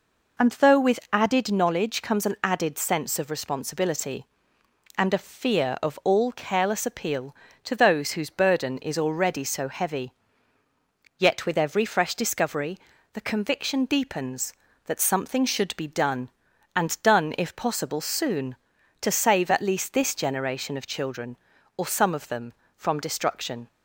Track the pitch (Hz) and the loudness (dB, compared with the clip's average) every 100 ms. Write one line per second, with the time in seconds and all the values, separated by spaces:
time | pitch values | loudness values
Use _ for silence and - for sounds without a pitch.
0 | _ _ _ - 240 - 277 277 262 240 | _ _ _ 2 2 6 8 8 6 2
1 | - 208 220 262 214 196 175 170 226 - | 0 0 4 2 2 2 4 2 -2 -4
2 | - 214 202 - 190 185 160 143 - 170 | 0 0 0 -2 0 0 -2 -4 -2 -2
3 | - - 143 151 - 139 - 156 185 151 | -2 -6 -4 -6 -4 -6 -6 -2 -2 -2
4 | 135 123 - _ _ _ _ _ _ - | -6 -8 -12 _ _ _ _ _ _ 0
5 | 190 190 - - 262 196 131 127 156 - | 2 0 -2 -4 0 2 2 -2 -4 -2
6 | - 196 247 - - 190 190 214 240 - | 2 2 2 -4 -2 0 0 -2 -6 -6
7 | 165 139 135 - - _ - 233 233 156 | -4 -4 -6 -18 -20 _ -10 4 6 6
8 | 143 180 151 - 190 175 131 165 156 151 | 0 -4 -6 2 4 4 0 -4 -4 -2
9 | 156 156 185 175 135 - 135 - 175 147 | 0 2 0 0 -6 -4 -6 -4 -4 -4
10 | 127 _ _ _ _ _ _ _ _ _ | -8 _ _ _ _ _ _ _ _ _
11 | _ _ 180 - - 165 151 208 220 - | _ _ 2 4 -2 0 2 0 0 0
12 | 175 - 233 - 165 147 147 190 _ _ | 0 -2 -4 0 -2 -2 -6 -10 _ _
13 | _ - - 214 202 269 - 269 254 285 | _ -12 -4 -2 -2 -4 -2 -2 2 0
14 | 262 147 131 127 - _ _ _ - 156 | 0 -6 -8 -6 -8 _ _ _ -8 -2
15 | - 190 - 254 254 - 190 - 156 170 | 2 0 0 0 0 0 -2 -4 -6 0
16 | 143 127 127 _ _ _ _ 180 165 - | 0 0 -8 _ _ _ _ -2 -2 2
17 | 220 208 156 - 175 - 240 - 196 147 | 4 4 2 -4 -6 -4 -4 -4 -4 -6
18 | - - 302 165 131 127 _ _ _ _ | -4 -2 -2 -2 -4 -10 _ _ _ _
19 | - - 233 196 180 - 202 190 - 254 | -2 2 4 4 2 0 0 -2 0 0
20 | 269 - 139 135 135 127 - 139 - - | 0 -2 -4 -2 -4 -6 -6 -8 -8 -6
21 | 135 127 120 120 _ _ _ - 175 - | -6 -6 -10 -12 _ _ _ -8 -6 2
22 | 202 156 - 120 120 _ _ _ 175 151 | 2 0 -6 -8 -8 _ _ _ -4 -2
23 | 156 - 160 - - 120 117 _ | -4 -2 -2 -2 -10 -10 -12 _